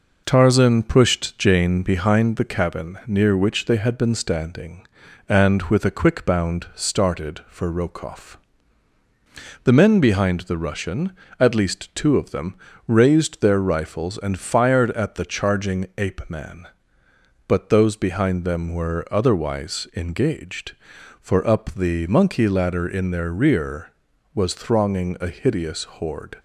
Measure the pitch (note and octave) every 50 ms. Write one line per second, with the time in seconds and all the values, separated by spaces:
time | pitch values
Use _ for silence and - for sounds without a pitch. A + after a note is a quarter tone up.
0 | _ _ _ _ _ - - B2+ C3 C3 B2 C3 B2+ B2 A#2 A2+ A2 - - C3
1 | A#2+ - - - - - _ - - G2 F#2 F2+ F2 F2 F2+ F2+ F2+ - F#2+ F2
2 | F2 G#2+ G#2 A2 A2+ A2+ A2 - A#2+ - - - F2+ E2+ - F2+ E2 E2+ F#2 -
3 | - - G2+ G2 G#2 G#2 G2 F#2 F#2+ G#2+ - - - - A#2 G#2+ G2 B2 A#2 -
4 | B2 A#2 A2+ - - - F2 D#2+ D#2+ E2 F2+ - E2 E2 E2+ F2+ _ - _ _
5 | - - - _ _ - G#2+ G2 G2 F#2+ G2 G2 - - A2 G2+ - G2 - -
6 | - E3 - - - - F2+ F2 E2+ E2+ E2+ F2 - - - - - - - -
7 | G2+ F#2 E2+ - D#2+ D2+ D#2 - - _ - - G2 F2 E2 F2 F2 E2 _ -
8 | - B1 - - - - - _ _ _ _ _ _ _ _ _ _ _ _ _
9 | _ _ _ _ _ _ _ - - - - - _ - A#2+ C3+ F#3+ G#3+ A3 G3
10 | C#3+ A#2 F#2+ F#2+ G2+ F#2 F2+ E2+ E2+ - F2+ E2 E2 D2+ D2 - - D#2+ E2+ B2+
11 | F3 F#3+ - _ - - - _ B2+ A#2 A2 A2 G2+ F2 - _ - _ _ -
12 | - D3+ C3+ F#2+ D2+ - - C#2+ D2+ F#2 - _ - - - - _ - A2+ A2
13 | A#2+ C#3 D3+ D#3+ D3+ - - _ - G#2 G2+ G2 F#2+ F#2 E2 D#2+ D#2+ - - D#2+
14 | D#2+ F2+ G2+ - - G2 F#2+ F2 - - - A#2 A#2+ B2+ C3 B2+ A#2+ A2 - -
15 | G#2 - _ - F2+ - - - - G2+ G2+ G2 G2+ G2+ F#2 F#2 F#2+ - _ -
16 | G2+ F#2+ - - - - E2+ D#2 - - F2 E2+ F2+ - _ _ _ _ _ _
17 | _ _ _ _ _ _ _ _ _ - G#2+ F#2 - _ A2+ G#2+ A2 A2 G#2 _
18 | G#2+ F#2+ E2+ G2+ G2 F#2+ F#2 F2+ E2+ F2+ E2+ E2+ E2+ E2+ E2+ E2+ E2 E2 E2 E2+
19 | E2 - G#2 G#2 A#2+ C3+ G#2+ E2+ D2+ D2 C#2 C#2 C#2+ D#2+ - - - - _ -
20 | E2+ E2+ E2+ - A#2+ D#3+ D3+ - D#2 F#2 - - - - - _ _ - - -
21 | - - - _ _ - - F#3 - A2+ A2 G#2 - - - F#2+ F#2 F2 E2+ E2+
22 | E2 E2 G#2 D#3+ G3 F#3 - - A2+ G#2 F#2+ F#2 F2+ F2+ E2+ F2 F2 F2 G2 F#2+
23 | F#2 F#2 F2+ F2 E2+ E2+ E2+ F#2 C3 D#3 B2+ E2+ D2 C2+ C#2 D#2 - - _ _
24 | _ _ _ _ _ _ _ - F#2+ F2+ - - - - A#2 A2 G#2 G2+ G2 F#2
25 | F2+ F2+ F2 - F2+ F2 - - - C3+ A2+ F2+ E2 D#2 D#2 - - - - -
26 | E2+ D#2+ D2 - - - - -